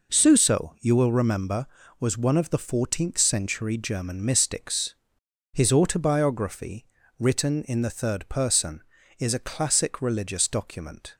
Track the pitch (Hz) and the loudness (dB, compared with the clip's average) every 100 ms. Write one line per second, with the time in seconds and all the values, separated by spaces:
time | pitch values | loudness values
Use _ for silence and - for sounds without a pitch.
0 | _ - 302 294 - 107 - _ 113 120 | _ 4 6 6 6 2 -2 _ 2 4
1 | 123 123 117 104 95 101 127 - - _ | 4 4 2 0 -2 -4 -6 -16 -20 _
2 | 120 113 120 151 160 - - 120 127 - | -4 0 2 2 0 -4 -2 -2 -2 -2
3 | 175 - - 110 98 - 110 113 107 98 | -2 0 0 0 -2 -4 -4 -4 -4 -6
4 | 90 90 110 127 - - - - - _ | -6 -4 0 2 0 -4 -6 -6 -6 _
5 | _ _ _ _ _ - 120 135 180 180 | _ _ _ _ _ 0 4 4 2 0
6 | 151 147 147 113 98 - - 101 _ _ | 0 2 0 -2 -6 -6 -12 -12 _ _
7 | _ _ 117 131 143 147 - 117 120 - | _ _ 0 2 0 -2 -2 -2 -2 -2
8 | 117 98 - 131 127 - 85 78 _ _ | -4 -4 -4 -4 0 0 -2 -12 _ _
9 | _ _ 123 123 - - 156 - 156 - | _ _ -2 -2 -6 -4 0 0 0 -4
10 | 123 110 98 92 - 113 - - 76 76 | -2 -2 -4 -4 -2 -2 -6 -14 -14 -16
11 | - | -18